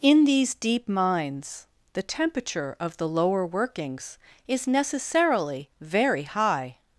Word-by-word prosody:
In 295 +1 +8
these 270 -3 +3
deep 235 0 -1
mines 175 -8 -1 0.3
the 190 - -2
temperature 240 - -3
of 170 0 -6
the 165 -2 -2
lower 180 +4 +1
workings 175 - -5 0.3
is 255 0 -1
necessarily 265 - +1
very 200 - +1
high. 150 - -1
195 Hz, 120 wpm, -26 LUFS, 160-260 Hz, 0.3 s, In